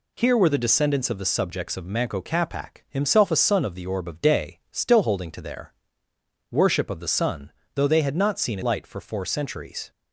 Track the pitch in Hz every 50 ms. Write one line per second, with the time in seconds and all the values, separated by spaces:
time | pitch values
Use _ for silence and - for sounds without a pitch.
0 | _ _ _ - 226 254 247 233 196 156 143 135 117 113 - - 151 147 143 135
1 | 123 - 110 95 98 - - - 98 87 - 92 85 - - 95 87 92 101 113
2 | 123 117 - 95 - - 160 170 170 - - 80 - - _ - _ _ - 135
3 | 143 - - 220 202 - 165 - - - 208 190 143 101 85 92 87 92 95 95
4 | 85 85 80 85 - 151 147 98 78 - - _ _ _ - - - - 240 226
5 | 147 110 101 90 90 82 - - 78 80 67 - - - _ _ _ _ _ _
6 | _ _ _ _ _ _ _ _ _ _ 117 135 185 185 - - - - 95 82
7 | 85 - - - 170 147 90 73 71 - _ _ _ _ _ 139 139 143 156 160
8 | 143 143 139 170 196 214 190 - - - 107 95 95 120 110 80 - _ - 101
9 | - - 113 101 92 - - 147 143 127 - 82 73 67 - - - - _ _
10 | _ _